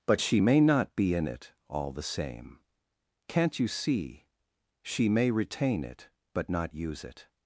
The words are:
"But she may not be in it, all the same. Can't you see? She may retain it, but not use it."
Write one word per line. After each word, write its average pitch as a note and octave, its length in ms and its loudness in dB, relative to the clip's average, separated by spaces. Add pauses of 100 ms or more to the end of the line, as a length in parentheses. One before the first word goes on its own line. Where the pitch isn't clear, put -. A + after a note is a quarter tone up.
"But G#2 160 4
she - 220 2
may B2 220 6
not D3+ 340 4
be F#2 200 2
in E2 120 0
it, A#1+ 260 -10 (160)
all C#2+ 240 -6
the C#2+ 100 -10
same. A#1+ 580 -10 (680)
Can't E3 300 0
you A#2+ 100 0
see? D#2+ 580 -4 (560)
She - 260 -2
may A#2 220 2
retain A2 540 -2
it, - 240 -16 (240)
but F2 160 -4
not E2+ 260 -4
use D#2 300 -8
it." - 220 -18 (180)